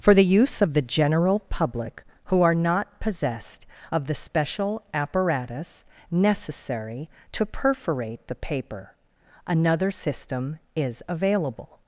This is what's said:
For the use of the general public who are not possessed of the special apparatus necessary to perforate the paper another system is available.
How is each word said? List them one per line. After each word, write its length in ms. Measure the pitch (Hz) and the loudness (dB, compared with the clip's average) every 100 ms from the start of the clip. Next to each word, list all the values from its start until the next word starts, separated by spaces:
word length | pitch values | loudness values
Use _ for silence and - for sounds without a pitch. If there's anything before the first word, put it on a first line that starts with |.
For 140 | - | 8
the 100 | 196 | 6
use 380 | 185 190 262 - | 8 6 4 2
of 100 | 185 | 2
the 80 | 147 | 2
general 600 | 127 - 147 160 175 208 | 0 0 2 4 2 0
public 600 | _ - 151 117 139 - - _ | _ -2 -2 -2 -8 -10 -20 _
who 160 | - 190 | 0 4
are 140 | 170 | 4
not 440 | 165 170 180 - _ | 4 2 0 -2 _
possessed 680 | 220 190 202 - - - - - - | -4 -2 -4 -4 -10 -14 -18 -20 -6
of 160 | 160 135 | -4 -2
the 80 | |
special 680 | 147 - 160 147 - 202 220 _ | -6 -2 -2 -2 -2 -4 -4 _
apparatus 920 | 156 143 185 185 139 123 123 175 - - - - | -6 -2 -2 0 -2 -4 -8 -8 -10 -16 -20 -4
necessary 1000 | 170 208 202 - - - 117 110 120 156 - - | 2 2 2 -2 -8 -6 -6 -6 -10 -12 -16 -12
to 140 | - 214 | -4 -4
perforate 800 | - 269 269 - 135 113 117 - | 0 0 0 -2 -4 -4 -8 -12
the 60 | |
paper 580 | 123 - 143 - 101 92 _ _ _ _ - - | -8 -4 -4 -6 -12 -14 _ _ _ _ -16 -2
another 440 | 165 165 160 190 | 2 2 2 0
system 680 | - - - - 127 131 156 _ | -2 -4 -4 -6 -6 -6 -8 _
is 300 | - 135 113 - | -4 -4 -6 -8
available. 720 | 160 190 202 147 113 - - | -2 0 0 -2 -6 -16 -20